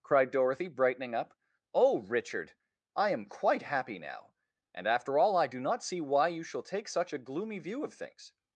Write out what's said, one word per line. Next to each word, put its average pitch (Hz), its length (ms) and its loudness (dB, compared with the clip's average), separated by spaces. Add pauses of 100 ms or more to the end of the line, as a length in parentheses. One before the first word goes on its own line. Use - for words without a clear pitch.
cried 135 300 4
Dorothy, 135 360 2
brightening 127 460 0
up. 123 220 -4 (380)
"Oh, 220 260 4
Richard! 101 540 -2 (420)
I 196 160 2
am 127 140 -2
quite - 360 0
happy 123 380 -4
now. 65 340 -14 (400)
And 90 140 -4
after 123 320 2
all 190 180 4
I 156 100 4
do 127 120 -8
not 175 240 -2
see 180 180 -6
why 143 280 4
you 165 140 -6
shall 127 200 -8
take 196 240 -6
such 175 260 -2
a 147 40 -6
gloomy 175 420 -6
view 202 240 -6
of - 100 -8
things. - 400 -16 (220)